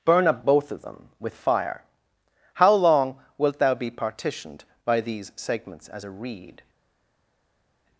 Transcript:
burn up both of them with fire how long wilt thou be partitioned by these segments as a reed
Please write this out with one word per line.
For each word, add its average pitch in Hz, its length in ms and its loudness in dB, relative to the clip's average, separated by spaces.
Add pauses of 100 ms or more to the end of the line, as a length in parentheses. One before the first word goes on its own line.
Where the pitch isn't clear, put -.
burn 175 240 4
up 127 160 0
both 143 280 2
of 98 120 -10
them - 280 -16 (100)
with 110 140 -6
fire 101 500 -4 (680)
how 196 200 6
long 151 460 2 (160)
wilt 143 220 0
thou 135 160 4
be 123 160 -4
partitioned 113 720 -8 (200)
by 117 160 0
these 110 360 -10
segments - 520 -8
as 101 180 -14
a 101 60 -12
reed 98 540 -14 (1400)